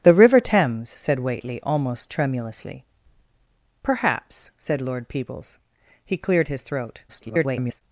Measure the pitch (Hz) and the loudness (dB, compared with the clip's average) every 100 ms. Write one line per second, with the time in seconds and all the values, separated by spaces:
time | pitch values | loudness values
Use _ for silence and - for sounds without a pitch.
0 | 180 170 233 254 - 208 139 113 117 - | 8 8 8 8 4 2 2 -2 -6 -4
1 | - 135 127 120 123 123 - 151 135 123 | -2 0 -2 -6 -8 -8 -2 0 0 -4
2 | - - 139 127 113 - 101 131 _ _ | -6 -4 -2 -2 -6 -8 -8 -14 _ _
3 | _ _ _ _ _ _ _ _ - 262 | _ _ _ _ _ _ _ _ -4 0
4 | 202 113 _ - - _ - 143 127 127 | 0 -2 _ -10 -10 _ -4 -2 -4 -6
5 | 120 143 123 123 - - _ _ _ _ | -6 -8 -8 -10 -12 -16 _ _ _ _
6 | _ 190 - 175 151 139 - 139 117 - | _ -6 0 0 0 -4 -4 -6 -6 -14
7 | _ - - 165 135 127 123 - _ | _ -12 -4 -2 0 -2 -4 -6 _